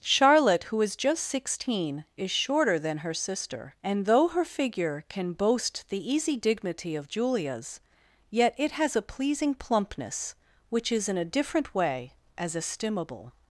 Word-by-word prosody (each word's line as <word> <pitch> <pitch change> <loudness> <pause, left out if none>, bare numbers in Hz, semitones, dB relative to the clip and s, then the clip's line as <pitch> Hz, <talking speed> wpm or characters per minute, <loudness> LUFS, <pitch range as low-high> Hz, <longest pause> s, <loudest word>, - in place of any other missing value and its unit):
Charlotte 270 - +7
who 220 -1 -1
is 210 -2 +1
just 295 +5 +1
sixteen 185 - -2
is 190 -1 -4
shorter 275 - +3
than 155 0 -3
her 165 +1 -5
Sister, 175 -5 -5
and 200 +1 -1
though 255 +10 +7
her 350 +1 +1
figure 190 - -3
can 180 -3 -4
boast 215 +6 +1
the 195 +5 -4
easy 310 +1 +1
dignity 195 -8 -2
of 145 -1 -7
Julia's, 190 - -3 0.5
yet 235 +1 +4
it 295 +2 0
has 305 -4 0
a 225 - +3
pleasing 285 +5 -1
plumpness 220 -6 -2 0.4
which 235 +1 -1
is 220 -3 +1
in 195 -2 -1
a 170 - -1
different 285 - -1
way 135 -8 -1 0.2
as 170 -1 -4
estimable. 165 - -5
210 Hz, 155 wpm, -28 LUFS, 170-265 Hz, 0.5 s, Charlotte